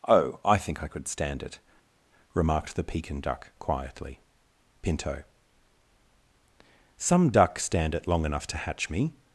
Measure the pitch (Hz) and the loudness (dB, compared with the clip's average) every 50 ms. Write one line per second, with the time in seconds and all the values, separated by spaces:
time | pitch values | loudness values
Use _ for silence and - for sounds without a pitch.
0 | - - 117 90 71 64 - - - 98 104 101 - - 78 - 78 76 - - | 6 6 6 6 6 2 -4 -2 2 2 2 4 2 -4 -6 -6 -8 -10 -10 -10
1 | 67 - - - 80 71 69 64 - - - - _ _ _ _ _ _ _ _ | -10 -10 -6 -4 -4 -4 -4 -8 -10 -12 -14 -18 _ _ _ _ _ _ _ _
2 | _ _ _ _ _ _ _ 87 82 80 78 78 - - - - 80 - - 85 | _ _ _ _ _ _ _ 0 2 2 2 0 -2 -4 -6 -6 -6 -4 -6 -8
3 | 80 - 76 71 - 71 64 - - - _ _ - - 76 67 67 67 - - | -6 -6 -10 -6 -4 -4 -6 -6 -10 -20 _ _ -4 -4 -4 -4 -4 -10 -12 -12
4 | - - 69 _ _ _ _ _ _ _ _ _ _ _ _ _ - 92 80 73 | -14 -14 -14 _ _ _ _ _ _ _ _ _ _ _ _ _ -4 -2 -2 -2
5 | - 76 69 69 - _ _ _ _ _ _ _ _ _ _ _ _ _ _ _ | -4 -6 -8 -8 -12 _ _ _ _ _ _ _ _ _ _ _ _ _ _ _
6 | _ _ _ _ _ _ _ _ _ _ _ _ - _ _ _ _ _ _ _ | _ _ _ _ _ _ _ _ _ _ _ _ -20 _ _ _ _ _ _ _
7 | - - 175 180 180 143 104 110 92 - - - - - - 87 80 76 - 82 | 0 4 4 6 6 6 8 6 6 6 4 -6 -6 -2 0 0 0 0 -2 -2
8 | - 92 87 82 80 76 73 71 - - - 78 - - - - - - 78 90 | 0 0 0 2 2 0 -2 -4 -6 -6 -8 -8 -6 -8 -6 -6 -8 -6 -2 -4
9 | 135 165 - - _ _ | -4 -4 -6 -12 _ _